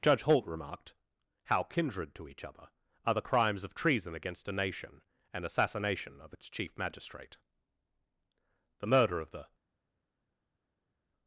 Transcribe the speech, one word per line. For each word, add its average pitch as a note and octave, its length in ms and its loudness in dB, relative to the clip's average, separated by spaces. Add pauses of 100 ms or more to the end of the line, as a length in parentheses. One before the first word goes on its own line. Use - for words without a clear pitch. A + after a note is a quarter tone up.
Judge C#3+ 220 6
Holt C#3+ 240 6
remarked: E2 480 -8 (480)
"How G2 180 2
kindred F#2+ 540 -2
to D#2 120 -12
each C#2 160 -14
other - 280 -16 (340)
are A#2 80 4
the G#2 80 2
crimes G#2+ 420 4
of G2 120 -10
treason F#2+ 400 0
against F2+ 320 -8
a G2+ 40 -4
nation G2 520 -4 (280)
and F2 140 -6
assassination G2+ 760 -2
of D#2 140 -18
its - 160 -12
chief - 280 -8
magistrate. E2+ 600 -8 (1400)
"The G#2 80 -4
murder A2 320 6
of D#2 100 -6
the D2+ 200 -12 (1800)